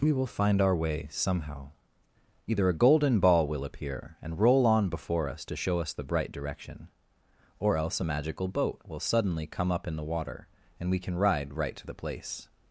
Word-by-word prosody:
We 150 +2 +4
will 130 -2 +1
find 100 -4 +2
our 95 -1 +4
way 80 -2 -2
somehow. 75 -5 -2 0.8
Either 100 -4 +2
a 90 - +4
golden 130 - +6
ball 85 -4 +6
will 75 -2 -3
appear 70 -2 -8
and 80 +2 -7
roll 125 +4 +6
on 110 -4 +4
before 80 -2 -2
us 60 - -9
to - - -6
show 90 -2 0
us 85 - -3
the - - -7
bright - - -1
direction, 70 0 -9 0.7
or - - +2
else 80 +3 -1
a - - -2
magical 80 +3 -3
boat 95 - -2
will - - -9
suddenly 90 -9 +1
come 90 +3 -2
up 85 - -3
in 80 - -4
the 75 - -6
water, 80 0 -5 0.3
and 90 +1 -2
we 95 - +2
can 90 -1 -5
ride 75 -8 +1
right 75 -3 -2
to - - -15
the - - -8
place." - - -7
85 Hz, 205 wpm, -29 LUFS, 75-100 Hz, 0.8 s, golden